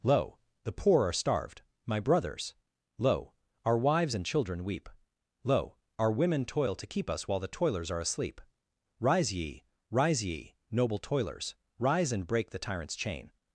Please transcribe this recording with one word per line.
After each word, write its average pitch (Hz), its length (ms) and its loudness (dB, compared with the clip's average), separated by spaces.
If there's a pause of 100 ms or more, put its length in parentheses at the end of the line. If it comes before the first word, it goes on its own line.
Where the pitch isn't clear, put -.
Lo! 117 360 2 (240)
the 117 80 -4
poor 147 360 4
are 87 60 0
starved, - 480 -2 (240)
my 107 140 0
brothers! 113 560 0 (420)
lo! 87 360 0 (320)
our 117 120 4
wives 143 380 2
and 92 100 -2
children 92 400 -2
weep! 95 240 -6 (540)
Lo! 117 320 0 (240)
our 110 140 4
women 147 320 2
toil 120 320 0
to - 100 -12
keep - 240 -4
us 78 180 -4
while 95 140 0
the 92 160 -6
toilers 98 340 0
are 85 120 -2
asleep! - 400 -4 (580)
Rise 131 320 2
ye! 80 320 -6 (260)
rise 131 320 2
ye! 82 320 -6 (160)
noble 110 280 0
toilers! 95 580 -4 (220)
rise 143 340 2
and 95 160 -2
break 113 220 0
the - 80 -8
tyrant's 85 360 -6
chain! - 380 -6 (220)